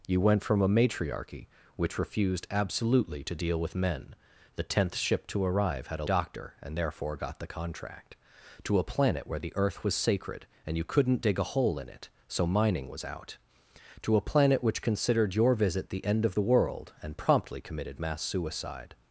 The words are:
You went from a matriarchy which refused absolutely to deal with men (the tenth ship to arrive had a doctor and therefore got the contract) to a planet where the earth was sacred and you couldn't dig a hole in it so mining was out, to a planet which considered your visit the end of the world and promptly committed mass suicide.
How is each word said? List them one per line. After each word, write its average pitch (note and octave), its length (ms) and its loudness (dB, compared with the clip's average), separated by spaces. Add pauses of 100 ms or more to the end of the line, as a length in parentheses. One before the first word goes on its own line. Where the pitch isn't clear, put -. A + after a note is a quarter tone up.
You F#2 120 4
went G#2 240 4
from G#2 180 2
a G2 60 4
matriarchy F2+ 800 0 (280)
which - 240 -2
refused F#2 520 0
absolutely G#2 720 0
to F2 120 -6
deal E2+ 260 0
with - 140 -4
men F2 400 -2 (400)
(the E2+ 80 -4
tenth F#2+ 320 0
ship - 320 -2
to G2 180 -2
arrive F#2 420 -2
had D#2 120 -6
a D2+ 100 -2
doctor - 560 -2
and D2+ 160 -8
therefore D#2 400 -4
got C#2+ 240 -8
the - 60 -10
contract) - 720 -10 (480)
to G2+ 160 2
a F2+ 40 2
planet G2+ 440 0
where D#2 120 -4
the E2 160 -6
earth G2 280 0
was G2+ 100 0
sacred - 540 -2 (180)
and D#2+ 100 -2
you E2 80 0
couldn't B2+ 380 2
dig G2+ 160 2
a F#2+ 160 -2
hole A2+ 240 2
in B1+ 100 -8
it - 220 -16 (180)
so - 200 0
mining F2+ 420 2
was C#2 160 -10
out, - 320 -10 (640)
to A2 140 2
a G2+ 60 4
planet C#3 420 4
which A2+ 180 0
considered A2 540 0
your A#2 180 4
visit G2 380 0
the F#2+ 120 -4
end G#2+ 220 2
of F#2+ 120 2
the G#2 60 2
world G#2 520 2 (100)
and D#2 140 -8
promptly G#2 440 0
committed C#2+ 380 -8
mass D#2+ 240 -4
suicide. D2+ 720 -6 (160)